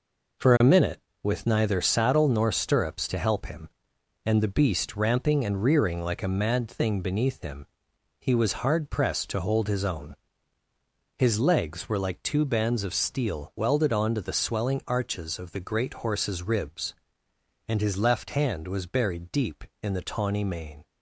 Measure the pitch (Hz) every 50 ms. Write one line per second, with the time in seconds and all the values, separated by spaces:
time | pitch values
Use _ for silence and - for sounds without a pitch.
0 | _ _ _ _ _ _ _ _ - 131 123 120 120 127 170 185 123 80 73 -
1 | _ _ _ _ - 104 101 - - 117 110 107 110 101 101 92 - - - 120
2 | 110 120 139 151 156 143 120 107 110 113 - - - - 147 127 90 80 - -
3 | - - - 90 85 110 110 - - - 85 80 80 - _ _ _ _ _ _
4 | _ _ _ _ _ 110 110 110 104 104 - - 151 123 92 - - - - 101
5 | 107 110 120 131 - 151 151 147 123 104 101 95 104 131 160 156 110 90 85 85
6 | 85 87 87 - - 95 95 98 104 110 120 127 120 110 - - 120 113 104 98
7 | 87 95 92 104 123 135 - - - 76 71 71 71 _ _ _ _ _ _ _
8 | _ _ _ _ - 131 123 117 117 101 - - - 131 156 170 151 - - -
9 | 135 92 80 - - - - 98 82 98 107 113 107 104 101 98 95 95 85 76
10 | 71 78 - _ _ _ _ _ _ _ _ _ _ _ _ _ _ _ _ _
11 | _ _ _ - 127 120 107 104 123 165 175 127 85 78 78 - - - 110 101
12 | 95 95 92 _ _ - - 147 151 139 123 110 110 117 120 110 98 92 - -
13 | - - - 139 123 104 82 76 73 - _ - 107 117 143 151 156 139 120 107
14 | 107 110 113 110 92 - - - - - 117 110 117 131 135 135 - - 123 123
15 | 123 - - - 82 82 - - 92 90 - 98 92 - 110 110 117 - - -
16 | - 113 104 98 - - 95 85 87 95 113 101 80 73 _ - - - - _
17 | _ _ _ _ _ _ _ _ _ _ _ _ _ - 113 104 104 104 92 95
18 | 107 120 120 - - - - 143 151 131 92 78 82 92 95 98 87 - - 131
19 | 117 101 87 85 87 87 - 143 127 87 76 _ - - _ _ - 104 95 92
20 | 87 - - - 104 101 101 104 104 98 87 82 80 76 71 73 - _ _ _